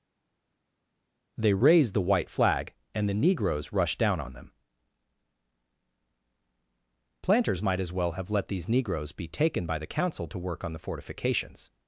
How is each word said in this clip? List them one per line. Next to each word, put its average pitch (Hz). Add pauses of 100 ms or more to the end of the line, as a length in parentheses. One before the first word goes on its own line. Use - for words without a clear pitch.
(1400)
They 107
raise 123
the 98
white 90
flag 80 (200)
and 104
the 101
negroes 104
rush 92
down 98
on 64
them. 64 (2750)
Planters 175
might 95
as 90
well 87
have 92
let 104
these 92
negroes 101
be 82
taken 117
by 80
the 73
Council 151
to 95
work 87
on 82
the 82
fortifications. - (180)